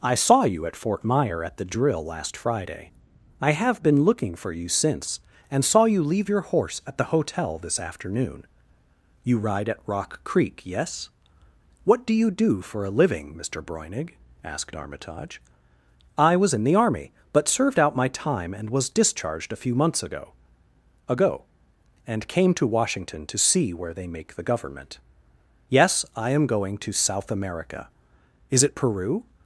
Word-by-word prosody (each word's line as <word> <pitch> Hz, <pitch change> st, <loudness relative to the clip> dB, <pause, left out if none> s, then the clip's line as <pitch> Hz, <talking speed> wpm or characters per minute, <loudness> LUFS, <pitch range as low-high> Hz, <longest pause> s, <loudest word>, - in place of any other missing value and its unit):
"I -, -, +2 dB
saw -, -, +7 dB
you -, -, -1 dB
at -, -, -7 dB
Fort -, -, -4 dB
Myer 115 Hz, -, +1 dB
at 85 Hz, -, -9 dB
the 100 Hz, -, -6 dB
drill 115 Hz, -, 0 dB
last 80 Hz, -3 st, -8 dB
Friday. -, -, -6 dB, 0.5 s
I 145 Hz, +3 st, +3 dB
have 230 Hz, +9 st, 0 dB
been 145 Hz, -3 st, +5 dB
looking 155 Hz, -, +1 dB
for -, -, -8 dB
you 85 Hz, +1 st, -9 dB
since, 85 Hz, -, +1 dB, 0.3 s
and 135 Hz, 0 st, +1 dB
saw 220 Hz, +10 st, +7 dB
you 205 Hz, -6 st, +3 dB
leave 190 Hz, +7 st, -1 dB
your 205 Hz, -1 st, +2 dB
horse -, -, -2 dB
at -, -, -12 dB
the -, -, +1 dB
hotel 150 Hz, -, -2 dB
this -, -, -2 dB
afternoon. 115 Hz, +5 st, -6 dB, 0.8 s
You 125 Hz, -1 st, +2 dB
ride 105 Hz, 0 st, -2 dB
at 115 Hz, -, -6 dB
Rock 100 Hz, -2 st, -6 dB
Creek -, -, -1 dB
yes?" -, -, -5 dB, 0.7 s
"What 245 Hz, +1 st, +4 dB
do 225 Hz, -, +2 dB
you 225 Hz, 0 st, +3 dB
do 195 Hz, -, +1 dB
for 100 Hz, +4 st, -7 dB
a 100 Hz, -, -5 dB
living, 75 Hz, -5 st, +1 dB
Mister 85 Hz, -, -8 dB
Breunig?" 95 Hz, -, -10 dB, 0.3 s
asked -, -, -8 dB
Armitage. 70 Hz, -2 st, -13 dB, 0.8 s
"I 160 Hz, +4 st, +6 dB
was 195 Hz, +1 st, +4 dB
in 110 Hz, -, 0 dB
the 145 Hz, +9 st, +4 dB
army, 225 Hz, +1 st, +2 dB, 0.2 s
but 150 Hz, -, +3 dB
served 270 Hz, +1 st, +3 dB
out 145 Hz, -3 st, +5 dB
my 125 Hz, 0 st, +2 dB
time 130 Hz, -, -5 dB
and 110 Hz, +1 st, -10 dB
was 135 Hz, 0 st, 0 dB
discharged 115 Hz, -, 0 dB
a 105 Hz, -, -12 dB
few 125 Hz, -2 st, -2 dB
months 155 Hz, +5 st, +2 dB
ago -, -, -11 dB, 0.7 s
ago -, -, +1 dB, 0.6 s
and 110 Hz, -1 st, -6 dB
came 180 Hz, 0 st, +3 dB
to 155 Hz, -, +1 dB
Washington 100 Hz, -, -2 dB
to -, -, -8 dB
see -, -, +5 dB
where 85 Hz, -1 st, -9 dB
they 90 Hz, 0 st, -10 dB
make 80 Hz, -2 st, -12 dB
the -, -, -10 dB
government 70 Hz, 0 st, -5 dB, 0.7 s
yes? -, -, +6 dB
I 115 Hz, +2 st, -2 dB
am 145 Hz, +1 st, +3 dB
going 100 Hz, -3 st, -2 dB
to 105 Hz, -, -7 dB
South 100 Hz, -1 st, +1 dB
America. 95 Hz, -6 st, -7 dB, 0.6 s
Is 130 Hz, 0 st, +7 dB
it 145 Hz, -, +2 dB
Peru? 130 Hz, -, -2 dB
115 Hz, 175 wpm, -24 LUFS, -, 0.8 s, saw